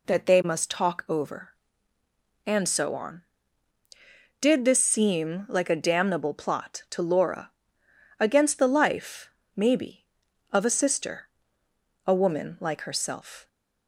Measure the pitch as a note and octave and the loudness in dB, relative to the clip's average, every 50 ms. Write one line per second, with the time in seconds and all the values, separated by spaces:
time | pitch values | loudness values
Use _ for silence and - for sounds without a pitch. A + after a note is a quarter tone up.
0 | _ - G3 E3+ - - F#3 F#3 F3 E3+ D#3+ E3 - - - - G3 F3 F3 - | _ 0 -2 0 4 6 4 4 4 2 -2 -4 -4 -6 -4 0 0 0 0 -2
1 | - - E3 D#3 C#3 - - - - - _ _ _ _ _ _ _ _ _ _ | -6 -4 -4 -4 -4 -6 -10 -16 -16 -20 _ _ _ _ _ _ _ _ _ _
2 | _ _ _ _ _ _ _ _ _ - G#3+ G#3 F3+ - - - D3 D3 - B2+ | _ _ _ _ _ _ _ _ _ -2 0 0 0 0 0 -2 -2 -2 -4 -6
3 | - - - F3 _ _ _ _ _ _ _ _ _ _ _ _ _ _ - _ | -8 -12 -14 -16 _ _ _ _ _ _ _ _ _ _ _ _ _ _ -20 _
4 | - - - _ _ _ _ _ - C#4+ D#4 C4+ A#3 B3+ C4 - - - - A3+ | -20 -20 -20 _ _ _ _ _ 4 4 4 4 4 4 4 4 2 2 2 2
5 | G#3+ G#3 F#3 E3 D#3+ D#3+ E3 F#3 G3+ - - F#3 F3 - E3+ D#3 - F3 E3+ F3 | 2 2 2 0 -2 -4 -6 -8 -8 -4 -2 -2 0 0 -2 0 0 0 2 2
6 | F#3 G3+ F3 D#3+ D3 D3 D3 - - - D#3 C3 - - - - - _ - - | 2 0 0 -2 -2 -6 -6 -6 -4 -4 -4 -4 -6 -12 -18 -20 -16 _ -6 -4
7 | F3 E3 F3 F#3 F3+ - - - - - _ _ _ _ _ _ _ _ _ _ | -2 2 2 2 2 2 -2 -8 -12 -18 _ _ _ _ _ _ _ _ _ _
8 | _ _ - _ A3 G#3+ C4+ C#4+ D4 D4 - - C4+ B3+ C4+ D4+ C#4+ F#3+ - - | _ _ -4 _ -2 2 4 4 4 4 2 0 2 2 4 2 2 2 0 -4
9 | - - - - - _ _ _ _ _ _ G3 G3+ A#3+ B3+ G3 - - - _ | -6 -12 -16 -16 -18 _ _ _ _ _ _ 0 2 2 2 2 -2 -10 -14 _
10 | _ _ _ _ _ _ _ _ _ _ - G3+ F#3 A#3+ - - D4 C#4 - - | _ _ _ _ _ _ _ _ _ _ 0 0 2 2 0 2 0 0 0 -2
11 | - - - - - _ _ _ _ _ _ _ _ _ _ _ _ _ _ _ | -6 -10 -10 -12 -16 _ _ _ _ _ _ _ _ _ _ _ _ _ _ _
12 | _ - F#3+ F#3 G3 F#3+ D#3 C#3+ - - E3+ - F3+ D#3+ D3+ - - D3 C#3 - | _ 0 2 4 2 2 0 -2 -6 -8 -10 -8 -6 -6 -6 -6 -8 -8 -6 -6
13 | - - C3+ - - - - - - _ _ _ _ _ _ _ _ | -6 -6 -8 -10 -12 -18 -20 -20 -20 _ _ _ _ _ _ _ _